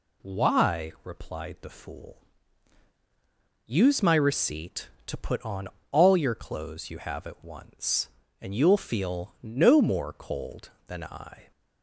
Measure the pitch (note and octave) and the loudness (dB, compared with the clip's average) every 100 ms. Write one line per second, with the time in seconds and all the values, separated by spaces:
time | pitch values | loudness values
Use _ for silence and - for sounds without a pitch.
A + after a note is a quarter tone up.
0 | _ _ F#2+ F#2+ D3 C4+ C3+ E2 D#2+ - | _ _ -10 0 2 4 2 0 -6 -10
1 | F#2 E2+ - D#2+ E2 E2 D#2+ - - D2+ | -14 -12 -8 -8 -8 -10 -14 -14 -14 -14
2 | - - _ _ _ _ _ _ _ _ | -16 -20 _ _ _ _ _ _ _ _
3 | _ _ _ _ _ _ _ C3 C4 C#4 | _ _ _ _ _ _ _ 4 4 4
4 | F3+ D#3+ C#3+ - - D#2 D#2+ - - - | 4 4 4 0 -4 -4 -8 -10 -12 -18
5 | - - - B2 A2+ G2 G2 _ _ D3 | -12 -6 -4 -4 -4 -6 -8 _ _ 6
6 | F#3 F#3 C#3 - - D#2+ D#2 D#2 - D#2+ | 6 6 2 -2 -6 -8 -6 -10 -10 -10
7 | - D2 E2+ E2+ E2 D2+ - _ - - | -6 -6 -8 -14 -14 -14 -16 _ -4 -4
8 | - _ _ _ F#2+ G2+ D#3+ G3 - G#2+ | -4 _ _ _ -6 2 4 4 2 -4
9 | F#2 F2+ G#2+ _ G#2+ A#2+ F#3+ D4+ F3 F2+ | -2 -4 -8 _ -8 2 6 6 4 0
10 | D2 - - C#2 C2 B1 - _ - F2+ | -2 -10 -6 -6 -6 -10 -18 _ -14 -12
11 | D#2 - - - - _ _ _ | -10 -12 -14 -18 -20 _ _ _